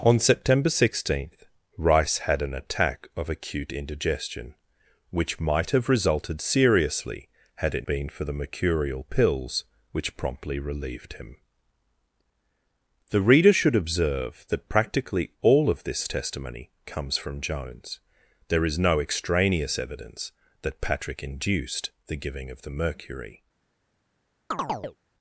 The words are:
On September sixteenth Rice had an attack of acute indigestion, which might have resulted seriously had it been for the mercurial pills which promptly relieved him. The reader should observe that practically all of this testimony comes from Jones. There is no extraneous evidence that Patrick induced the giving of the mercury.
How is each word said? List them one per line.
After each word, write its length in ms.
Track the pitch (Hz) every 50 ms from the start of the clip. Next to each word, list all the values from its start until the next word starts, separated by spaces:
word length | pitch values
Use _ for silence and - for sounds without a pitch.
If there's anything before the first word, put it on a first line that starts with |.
| -
On 140 | 113 120
September 540 | 113 - - 127 - - - 131 135 139 165
sixteenth 720 | - - 123 113 - - - - 73 69 69 - _ _ - _ _ _ _ _ _
Rice 480 | - 80 82 78 78 76 - - - - -
had 120 | 76 71
an 140 | 73 69 67
attack 540 | 65 - _ - - 90 71 60 - - - _
of 140 | - 78 78
acute 420 | 78 _ - - - 73 69 -
indigestion, 840 | - 71 73 73 76 73 - 85 76 - - - - - 58 62 - _ _ _ _ _ _ _ _ _ _ _
which 280 | - 87 82 - - -
might 300 | 82 78 73 78 85 -
have 200 | - 131 117 -
resulted 520 | 131 117 - 90 78 76 - - 78 76
seriously 880 | - - - 131 131 123 110 92 76 67 - - - 62 - - - _ _ _ _ _ _
had 180 | - - 78 -
it 100 | 64 62
been 240 | - 73 69 71
for 160 | 69 - - 76
the 80 | 73
mercurial 720 | 71 73 71 - - - 92 87 82 78 73 69 65 65 67
pills 600 | _ - - 120 92 71 65 65 - - - - _ _ _ _ _
which 240 | - 80 - - _
promptly 420 | - - 67 64 - - 73 69
relieved 580 | 71 71 71 71 71 69 65 62 62 - - -
him. 200 | - 58 55 - _ _ _ _ _ _ _ _ _ _ _ _ _ _ _ _ _ _ _ _ _ _ _ _ _ _ _ _ _ _ _ _ _ _ _
The 100 | - 101
reader 320 | 95 107 131 156 170 202
should 240 | 196 - - 156 117
observe 720 | 107 85 82 80 90 82 76 69 67 64 60 - - -
that 220 | - - - _ _
practically 600 | - 107 110 - - - - - - 90 80 - _ _
all 280 | - 110 131 147 156 123
of 140 | 80 - -
this 240 | - - - -
testimony 640 | - - 82 - - - 69 67 64 60 58 - _ _ _ _
comes 320 | - - - 71 67 -
from 240 | - - 71 71 69
Jones. 580 | - - 80 71 65 62 60 57 - - - - _ _ _ _ _ _ _ _ _
There 160 | _ 85 82 82
is 160 | 82 73 82
no 220 | 90 90 82 76
extraneous 760 | 73 - - - - - 85 90 95 98 92 80 73 69 -
evidence 540 | - 64 - 76 - 57 55 - - - - _ _ _ _ _ _
that 180 | - - - _
Patrick 440 | - - - - - - 67 - -
induced 640 | 69 69 69 - 101 101 82 64 - - - - - _ _ _
the 80 | - 80
giving 340 | 71 71 71 67 67 65 65
of 120 | 64 -
the 100 | - 76
mercury. 720 | 69 71 82 82 69 - - - 65 65 58 55 55 _ _ _ _ _ _ _ _ _ _ _ _ _ _ _ _ _ _ _ _ _ _ _ 214 - 165 - 151 110 - 127 - _ _ _ _ _